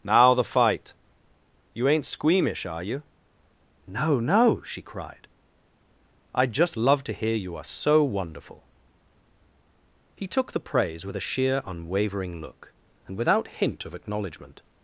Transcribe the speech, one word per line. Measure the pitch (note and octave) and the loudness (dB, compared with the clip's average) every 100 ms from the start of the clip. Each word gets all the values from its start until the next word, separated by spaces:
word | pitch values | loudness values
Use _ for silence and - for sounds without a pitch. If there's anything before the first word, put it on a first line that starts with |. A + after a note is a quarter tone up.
"Now, | G2 A2+ B2+ | 4 8 8
the | B2+ | 6
fight. | A#2+ B2+ A#2 F2+ - - _ _ _ _ _ _ _ | 2 4 4 2 -6 -20 _ _ _ _ _ _ _
You | A2+ C3 | -2 2
ain't | D#3 | 2
squeamish, | C#3 - D#3 F#3 C3+ - F2+ | -2 -2 2 2 2 -2 -6
are | E2 | -6
you?" | F#2+ C3+ - _ _ _ _ _ _ _ - | -6 -6 -8 _ _ _ _ _ _ _ -10
"No, | F#2+ D#3 C3+ | -4 0 2
no," | A#2 G3+ A#3+ A2+ | 2 4 4 2
she | - - | -6 -12
cried. | - G2 D#2 - - _ _ _ _ _ _ _ _ _ _ | -10 -10 -10 -14 -20 _ _ _ _ _ _ _ _ _ _
"I'd | - C3 | 0 0
just | A#2 E3+ - | 2 0 2
love | B2 C#3+ | 2 2
to | C3+ | 0
hear | G#2 A2 A2+ | -4 -2 -2
you | F#2 E2 | -4 -8
are | |
so | - - D3+ D#3 | -8 -4 2 4
wonderful." | C#3+ G2 F2 D#2 - - _ _ _ _ _ _ _ _ _ _ _ _ _ _ _ _ | 4 -2 -4 -10 -16 -20 _ _ _ _ _ _ _ _ _ _ _ _ _ _ _ _
He | F#3+ | -4
took | - E3+ | -2 -2
the | - | -6
praise | - C3 F#2 E2 G2 | -2 0 0 -4 -6
with | F#2+ | -6
a | |
sheer, | - - C3 C3+ G2 | -4 -2 0 -2 -4
unwavering | E2+ E2 F#2+ G#2+ G2 F#2 E2+ | -8 -2 0 0 -2 -6 -8
look, | D2+ - - _ _ _ - | -10 -14 -20 _ _ _ -12
and | G2 | -4
without | B2+ G#3 - | 0 0 -2
hint | - D#3 E2 E2 | -4 -4 -2 -10
of | |
acknowledgment. | E2 - G#2 G2 - C#2 - _ _ | -10 -6 -4 -6 -10 -18 -20 _ _